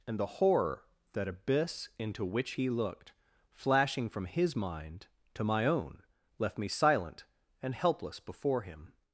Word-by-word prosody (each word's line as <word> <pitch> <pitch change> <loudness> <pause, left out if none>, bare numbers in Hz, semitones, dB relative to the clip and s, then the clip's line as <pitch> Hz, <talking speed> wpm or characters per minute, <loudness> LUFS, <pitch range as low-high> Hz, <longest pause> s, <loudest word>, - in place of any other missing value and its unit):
And 110 -2 -4
the 100 - +2
horror 190 - +3 0.3
that 100 - -2
abyss 135 - -1
into 110 -2 -4
which 120 +7 -1
he 130 -1 -1
looked, 115 -6 -3 0.4
flashing 135 -3 +3
from 100 -3 -6
his 170 - +1
mind 85 -3 -6 0.3
to 110 - -3
my 110 +2 +2
own, 155 0 0 0.4
left - - -2
me - - -2
silent - - +3 0.4
and 130 -1 -4
helpless 170 +1 0
before 135 -5 -2
him. 85 -4 -16
115 Hz, 150 wpm, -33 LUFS, 100-135 Hz, 0.4 s, horror